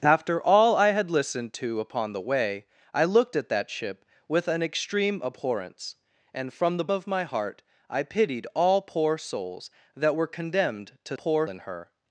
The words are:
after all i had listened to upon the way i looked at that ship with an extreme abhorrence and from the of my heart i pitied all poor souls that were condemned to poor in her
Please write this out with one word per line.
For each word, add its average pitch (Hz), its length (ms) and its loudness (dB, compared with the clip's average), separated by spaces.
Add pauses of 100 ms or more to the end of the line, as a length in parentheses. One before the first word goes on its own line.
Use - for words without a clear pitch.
after 160 380 4
all 214 340 6
i 208 160 4
had 196 200 -2
listened 131 420 -2
to 113 260 -4
upon 110 340 -4
the 98 80 -4
way 104 440 -2 (260)
i 147 120 2
looked 214 320 2
at 135 140 -2
that 104 200 0
ship - 340 -8 (240)
with 170 200 0
an 165 160 0
extreme 202 580 -2
abhorrence 123 760 -6 (380)
and 131 180 -8
from 175 260 0
the 170 140 -2
of 196 160 -2
my 190 180 -2
heart 110 380 -4 (260)
i 135 140 -2
pitied 143 540 -2
all 185 260 4
poor 160 340 0
souls 95 540 -8 (260)
that 147 200 2
were 160 100 0
condemned 160 760 -4
to 139 120 -8
poor 156 360 0
in 92 120 -10
her 87 320 -12 (180)